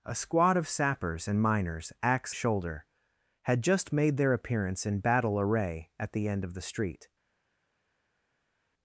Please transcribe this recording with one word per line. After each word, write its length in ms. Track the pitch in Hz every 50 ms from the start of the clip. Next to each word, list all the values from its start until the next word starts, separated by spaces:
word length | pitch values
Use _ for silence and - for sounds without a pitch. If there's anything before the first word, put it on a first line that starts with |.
| _
A 120 | - 113
squad 420 | - - - - 165 170 185 185
of 100 | 180 160
sappers 600 | - - - 147 139 135 - - 85 82 85 -
and 120 | 104 101 104
miners, 540 | 110 110 107 107 92 85 82 80 80 - - _
axe 320 | - 120 127 131 - -
shoulder, 560 | - - - 120 107 98 85 85 78 73 - _ _ _ _ _ _ _ _ _ _ _
had 180 | _ - 127 123
just 320 | 113 175 190 190 - -
made 240 | 151 147 151 156 143
their 160 | 127 139 135
appearance 540 | 127 113 - - 123 110 98 92 95 - -
in 140 | 107 104 98
battle 380 | 92 120 120 127 117 110 104 101
array 520 | 101 101 110 113 101 90 82 80 80 _ _ -
at 140 | 110 - -
the 120 | 110 104
end 160 | 104 101 98
of 120 | 95 87 87
the 80 | 92
street. 480 | - - - - 110 90 69 _ - _ _ _ _ _ _ _ _ _ _ _ _ _ _ _ _ _ _ _ _ _ _ _ _ _ _ _ _ _ _ _ _ _ _ _